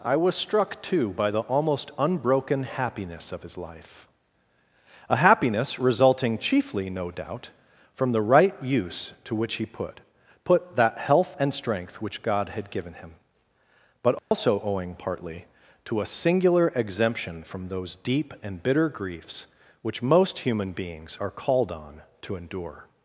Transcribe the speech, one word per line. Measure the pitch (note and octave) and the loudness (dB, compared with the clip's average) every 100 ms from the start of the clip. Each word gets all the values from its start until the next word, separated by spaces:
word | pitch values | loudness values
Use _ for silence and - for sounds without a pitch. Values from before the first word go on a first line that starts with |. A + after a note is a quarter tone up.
"I | A#2 | 2
was | C#3+ F3+ | 2 2
struck, | E3+ - G#3+ G3 - | 0 0 0 0 -4
too, | - F3+ G#2+ | -2 0 0
by | F#2 G#2 | 0 0
the | G#2+ | 0
almost | A2+ C3+ D#3 C#3 - - | 0 0 2 -2 -4 -2
unbroken | D3 F3+ A#2 C3+ - C#3 | 0 0 2 2 2 -4
happiness | B2+ - B2 - F#2 E2 - | -2 -4 -4 -4 -10 -10 -10
of | F2 | -10
his | F2 | -10
life; | F#2 E2 D#2+ D#2 - - _ _ _ _ _ _ _ _ - - | -12 -12 -14 -20 -20 -20 _ _ _ _ _ _ _ _ -20 -2
a | B2 | 4
happiness | F3 G#3 C3 G#2+ C3+ - | 6 6 4 0 -2 0
resulting | B2+ A2 C3 B2+ A#2+ A2 | 0 6 6 6 0 -2
chiefly, | - C#4 C4+ G2+ F#2+ | 0 0 0 -4 -4
no | F#2 F2 | -4 -6
doubt, | F2 D#2+ A2+ - _ _ _ _ | -8 -10 -12 -14 _ _ _ _
from | - C3 | -2 0
the | A2+ | 2
right | G#2 C#3 F#3+ - | 8 8 8 0
use | C3 C3+ F2 - - - | 0 0 0 -8 -12 -14
to | - | -6
which | A2 A2+ | -2 -2
he | - A2 | -4 -8
put | - F2+ - _ _ _ _ | -6 -8 -8 _ _ _ _
put | - F3 - | 4 4 4
that | - A2+ - | 2 2 2
health | - D3+ F3+ - | 4 4 4 -2
and | C#3 | -2
strength | - - G2 F2+ - | -2 -4 -4 -6 -8
which | G#2+ - | -8 -4
God | A#2 G2+ F#2+ | -2 0 -2
had | A2+ G2 | -8 -6
given | G2+ F2 | -8 -8
him, | E2+ E2+ D#2+ _ _ _ _ _ _ _ _ | -16 -18 -20 _ _ _ _ _ _ _ _
but | A#2+ | 0
also | - _ G#3+ - G2+ | 0 _ 0 2 0
owing | G#2 G2 F2+ | 0 -4 -4
partly | E2+ - F2+ E2+ E2+ - _ _ _ | -8 -6 -6 -8 -12 -16 _ _ _
to | - A2 | -4 -4
a | |
singular | G2+ - E3 F#3 F3+ F3 E3+ | -2 0 2 4 4 4 2
exemption | B2+ G#2+ F#2 A2+ A2+ - E2 | 0 -2 0 0 0 -8 -10
from | D#2+ F#2+ F#2 | -12 -10 -6
those | F#2 F2+ - | -6 -8 -8
deep | A#2+ C3+ D3+ - | -2 -2 -2 -10
and | G#2 F#2 | -12 -4
bitter | B2+ C#3 D#3+ | 0 2 0
griefs | - F#2+ E2 - - - _ _ _ | -2 -8 -8 -12 -14 -16 _ _ _
which | A2+ - | -8 -4
most | B2 E3+ F#3+ - | 4 4 4 0
human | C3 G#2+ F#2+ | -2 0 -2
beings | F2+ F2+ D#2+ D#2+ - | -6 -8 -10 -14 -8
are | G2+ | -8
called | - - B2+ G2 | -4 0 2 0
on | E2 D2+ D2+ - _ | -4 -12 -20 -20 _
to | - F#2 | -10 -10
endure. | E2+ F#2 E2+ C#2+ - _ | -8 -8 -8 -12 -20 _